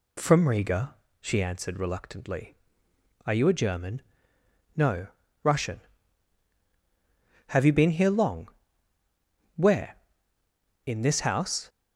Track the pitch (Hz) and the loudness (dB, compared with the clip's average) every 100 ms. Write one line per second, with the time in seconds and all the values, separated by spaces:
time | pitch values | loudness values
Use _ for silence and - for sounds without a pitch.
0 | _ - - 170 156 110 95 92 131 - | _ -12 4 4 6 0 0 -2 -4 -10
1 | _ _ - 110 90 87 - 90 92 90 | _ _ -4 -2 -2 -4 -8 -6 -6 -6
2 | - 92 95 87 - _ _ _ _ _ | -10 -16 -10 -10 -12 _ _ _ _ _
3 | _ _ - 110 143 180 110 87 90 120 | _ _ -4 0 2 2 -2 -2 -8 -10
4 | _ _ _ _ _ _ _ - 143 87 | _ _ _ _ _ _ _ 0 0 0
5 | 92 _ _ _ 151 147 - 87 _ _ | -8 _ _ _ 0 0 -4 -10 _ _
6 | _ _ _ _ _ _ _ _ _ _ | _ _ _ _ _ _ _ _ _ _
7 | _ _ _ _ _ 139 143 147 160 160 | _ _ _ _ _ 4 4 4 2 2
8 | 190 202 185 82 90 _ _ _ _ _ | 0 2 0 -2 -12 _ _ _ _ _
9 | _ _ _ _ _ - 190 160 - - | _ _ _ _ _ 2 2 2 -4 -16
10 | _ _ _ _ _ _ _ _ - 110 | _ _ _ _ _ _ _ _ -8 -2
11 | 127 151 131 101 185 - - _ _ | 0 0 -2 -2 -4 -8 -10 _ _